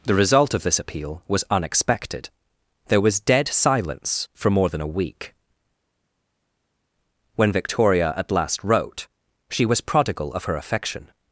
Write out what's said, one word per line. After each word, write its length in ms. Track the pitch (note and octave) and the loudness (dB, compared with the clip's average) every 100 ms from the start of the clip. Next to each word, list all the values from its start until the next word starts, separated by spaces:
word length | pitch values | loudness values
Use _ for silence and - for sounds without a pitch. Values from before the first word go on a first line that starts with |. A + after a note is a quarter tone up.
The 120 | - | 2
result 400 | G2 F#2+ C3+ C#3+ | 2 6 4 4
of 80 | G2 | 0
this 160 | F2+ E2 | 0 -2
appeal 420 | - D#2+ D2 D#2+ - | -4 -8 -8 -10 -4
was 160 | G2 - | -4 0
unexpected; 800 | G2 E2 - - - - - - _ _ _ _ _ - | -2 0 -2 -2 -2 -4 -12 -12 _ _ _ _ _ 0
there 140 | G#2 | 2
was 180 | G#2+ G2 | 4 2
dead 300 | - C3 D3 | 2 2 2
silence 800 | - D3 C3 E2 B1+ - - - | 0 2 0 -2 -8 -6 -8 -8
for 160 | _ G#2+ | _ 0
more 200 | G2 F#2 | 2 2
than 100 | D#2 | -2
a 140 | D2+ | -4
week. 400 | E2+ F2 - - _ _ _ _ _ _ _ _ _ _ _ _ _ _ _ _ _ _ _ _ | -4 -4 -6 -18 _ _ _ _ _ _ _ _ _ _ _ _ _ _ _ _ _ _ _ _
When 180 | - G#2+ | 0 2
Victoria 600 | F#2 - - G#2+ F2+ E2 D#2+ | 2 -2 2 4 4 2 -2
at 140 | F#2+ | -2
last 320 | F#2 D#2+ - | -2 0 -4
wrote, 460 | G2 A2 D2+ - - _ _ _ _ | 0 0 0 -12 -18 _ _ _ _
she 160 | - A2+ | -2 0
was 140 | A#2 | 0
prodigal 520 | - D#3 C3 F2+ D2+ | 0 0 0 -4 -6
of 100 | F2 | -6
her 100 | - | -4
affection. 560 | D#2 - A2 - - - _ _ | -6 -4 -6 -6 -12 -16 _ _